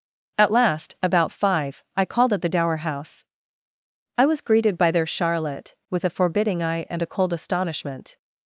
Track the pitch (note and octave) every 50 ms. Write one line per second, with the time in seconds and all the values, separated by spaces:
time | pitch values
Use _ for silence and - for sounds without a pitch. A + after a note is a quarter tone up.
0 | _ _ _ _ _ _ _ - G#3 - G#3 A#3+ B3 G3 D#3 D#3 - - - _
1 | - F3+ F3+ F3 E3 - - - - G3 F#3 D#3+ D3 C#3 - - _ _ _ G3
2 | F#3+ _ - A#3 B3 A#3+ G#3+ F3+ F3 E3+ E3+ E3+ E3 E3+ D#3+ D#3 D#3 E3 C#3+ C#3
3 | D3+ - - - _ _ _ _ _ _ _ _ _ _ _ _ _ _ _ _
4 | _ _ _ - F#3 G3+ A3 - _ - A3 A3+ A3 G#3+ F3+ E3 F3+ E3 E3 E3+
5 | D#3+ D#3+ - - F3+ E3 E3+ E3 D#3+ D3+ C#3 - - - _ _ _ _ F#3 F3
6 | - F3 - - F#3 F3 E3 G3+ A3 A3 F#3 E3+ E3+ E3 E3 E3 D#3+ - E3+ E3
7 | E3 - - - F#3 F3+ F3 D#3+ - - F#3 F3+ F#3 F3 D3+ - - D3 C3+ C3
8 | - - - _ _ _ _ _ _